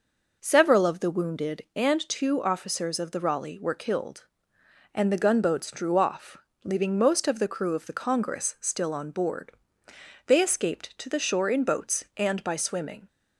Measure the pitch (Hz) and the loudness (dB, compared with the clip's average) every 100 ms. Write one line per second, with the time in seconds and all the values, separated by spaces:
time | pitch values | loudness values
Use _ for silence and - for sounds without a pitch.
0 | _ _ _ _ - 285 320 220 185 170 | _ _ _ _ 4 6 8 6 6 2
1 | 180 180 170 160 151 151 - - 262 311 | -2 0 -2 -2 -4 -6 -10 -2 0 0
2 | - - 269 277 190 185 190 - 170 165 | -2 -4 0 0 0 -2 -4 -6 -4 -4
3 | 165 175 170 147 151 190 170 - - 185 | -6 -2 0 -2 -6 -6 -4 -4 -2 -4
4 | - - _ _ _ _ _ _ _ - | -4 -14 _ _ _ _ _ _ _ 0
5 | 202 196 208 233 185 151 - - 170 180 | 0 4 4 4 2 0 -4 -6 0 2
6 | 180 - - - _ _ 196 190 190 196 | 2 -2 -18 -20 _ _ -4 -2 0 4
7 | 247 339 - 220 202 - 180 160 - - | 4 4 0 -2 -4 -2 -4 -4 -6 -6
8 | - 254 214 - - - - - 165 151 | -2 0 -2 -4 -8 -6 -8 -4 -4 -4
9 | 147 165 180 - - _ _ _ - - | -6 -4 -4 -4 -14 _ _ _ -20 -20
10 | - - - 294 370 - 180 - - - | -20 -20 4 4 4 0 -2 -4 -12 -14
11 | 262 302 - 185 196 262 240 160 - - | -6 -4 0 0 0 0 0 -2 -2 -6
12 | - - 202 190 - 165 - 185 151 - | -6 -4 -2 -2 -4 -4 -4 -4 -6 -10
13 | - _ _ | -20 _ _